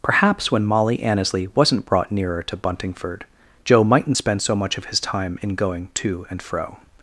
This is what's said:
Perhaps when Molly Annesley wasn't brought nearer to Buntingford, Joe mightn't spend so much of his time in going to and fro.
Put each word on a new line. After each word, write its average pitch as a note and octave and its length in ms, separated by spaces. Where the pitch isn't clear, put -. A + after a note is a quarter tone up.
Perhaps - 480
when G#2+ 140
Molly A2 360
Annesley F#2+ 520
wasn't C3+ 320
brought F#2 260
nearer F2+ 320
to - 140
Buntingford, F2+ 640
Joe A2+ 200
mightn't B2+ 340
spend G#2 260
so A2+ 140
much G2 220
of - 80
his - 160
time F#2 400
in G2+ 140
going F2+ 400
to F2+ 340
and F#2 120
fro. - 360